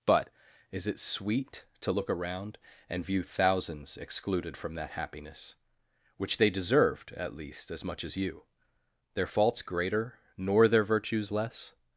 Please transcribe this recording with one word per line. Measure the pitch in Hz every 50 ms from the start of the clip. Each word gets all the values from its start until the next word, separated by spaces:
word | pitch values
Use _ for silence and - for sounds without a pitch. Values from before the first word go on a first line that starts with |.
| _
But, | - 98 80 - - _ _ - - - _ _ _
is | - 92 87
it | 101 - -
sweet | - - - - 98 104 110 135 135 - - - - _ _ _
to | - 107
look | 92 101 - -
around, | 95 85 87 87 92 92 101 107 104 _ _ - - - _ _
and | 82 90 80
view | 87 95 95 92
Thousands | - - - 95 92 95 92 87 - 80 73 69 - -
excluded | - - - - - - 101 95 90 - 85 -
from | - - 82 80
that | 82 78 -
happiness | - 82 78 78 - 73 76 73 73 - - - - _ _ _ _ _ _ _ _ _ _ _ _
Which | _ 95 - -
they | - 113 107
deserved, | 90 98 90 87 123 147 120 78 - - - - -
at | - 90 76 -
least, | 76 78 67 - - - -
as | 82 78 -
much | 87 82 - -
as | 80 -
you. | 95 98 90 - - - _ _ _ _ _ _ _ _ _ _ _ _ _ _
Their | 101 92
faults | - - 107 104 113 - -
greater, | - - 90 87 87 92 98 107 113 120 - _ _ _ _
nor | - 92 95 98 107 113
their | 107 113 110 104
virtues | 98 110 110 - - 113 107 104 101
less? | 104 104 110 117 - - - - _ _ _ _ _